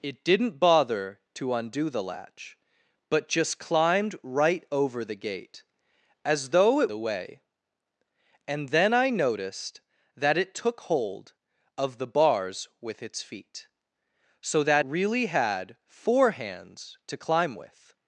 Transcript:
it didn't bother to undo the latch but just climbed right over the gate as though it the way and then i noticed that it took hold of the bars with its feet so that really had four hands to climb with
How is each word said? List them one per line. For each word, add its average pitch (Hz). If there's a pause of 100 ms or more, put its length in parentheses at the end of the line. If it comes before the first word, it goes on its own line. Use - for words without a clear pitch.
it 139
didn't 190
bother 120 (160)
to 127
undo 117
the 120
latch - (540)
but 156
just -
climbed 175
right 147
over 131
the 107
gate 101 (580)
as 139
though 208
it 262
the 107
way 107 (1080)
and 143
then 180
i 254
noticed 117 (380)
that 147
it 185
took 233
hold 107 (440)
of 135
the 131
bars 113 (140)
with 113
its -
feet - (760)
so 156
that 147
really 202
had 110 (100)
four 247
hands 92 (120)
to 143
climb 160
with - (120)